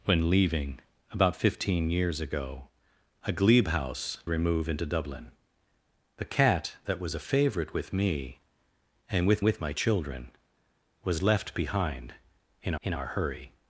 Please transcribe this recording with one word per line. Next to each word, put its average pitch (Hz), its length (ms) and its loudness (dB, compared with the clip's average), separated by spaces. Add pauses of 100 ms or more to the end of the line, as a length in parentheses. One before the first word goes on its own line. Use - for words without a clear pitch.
When 85 260 2
leaving, 82 480 2 (320)
about 92 240 2
fifteen 87 560 0
years 87 280 0
ago, 67 500 -6 (580)
a 101 40 0
glebe 104 360 6
house 73 500 -4 (100)
remove 82 400 0
into 80 180 -4
Dublin, 73 460 -6 (880)
the 107 80 -6
Cat 110 580 2
that 90 160 -2
was 80 160 -4
a - 40 -4
favourite 127 540 0
with 78 200 -2
me, 80 480 -2 (680)
and 90 160 0
with 101 200 4
with 107 200 2
my 76 100 -4
children, 71 600 -2 (760)
was 87 180 0
left 104 320 2
behind, 73 600 -4 (460)
in 85 200 -2
in 92 140 -4
our 69 140 -6
hurry. 69 460 -4 (180)